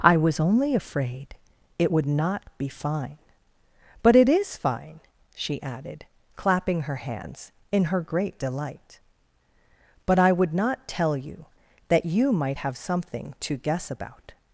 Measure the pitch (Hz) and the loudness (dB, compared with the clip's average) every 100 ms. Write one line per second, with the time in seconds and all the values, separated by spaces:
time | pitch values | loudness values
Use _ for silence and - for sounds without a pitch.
0 | 170 170 160 151 160 226 285 254 - 143 | 6 6 2 2 2 2 2 0 -2 -4
1 | 127 127 139 - _ _ _ - 175 160 | -4 -6 -14 -20 _ _ _ -2 2 2
2 | 143 147 165 202 - _ 139 - 147 156 | 2 0 0 -4 -10 _ -10 -6 -4 -4
3 | 135 147 _ _ _ _ _ _ - - | -6 -12 _ _ _ _ _ _ -20 2
4 | 233 247 254 349 403 - 139 117 147 156 | 6 8 6 4 0 -2 -4 -4 -10 -20
5 | _ _ _ - - 143 143 123 139 - | _ _ _ -12 -8 -6 -6 -10 -12 -14
6 | - _ _ - 196 185 - 175 139 135 | -18 _ _ -4 0 0 0 -2 -4 -8
7 | 135 107 - - - _ _ 202 165 185 | -8 -8 -10 -14 -18 _ _ 0 2 -2
8 | 160 165 196 _ 135 131 147 - _ - | -2 -2 -2 _ -6 -4 -8 -10 _ -20
9 | _ _ _ _ _ _ _ _ _ _ | _ _ _ _ _ _ _ _ _ _
10 | - 185 185 180 180 165 226 262 - - | 2 4 6 4 2 2 -2 -2 -8 -2
11 | 160 143 139 - 151 _ _ _ _ 170 | -2 -2 -6 -16 -20 _ _ _ _ 0
12 | 170 185 277 190 135 139 143 127 - 180 | 2 0 2 2 0 -2 -6 -6 -4 -4
13 | - - - - - 139 147 170 - - | -4 -10 -12 -12 -8 -4 -2 -4 -4 -10
14 | 110 - - - _ | -12 -14 -20 -20 _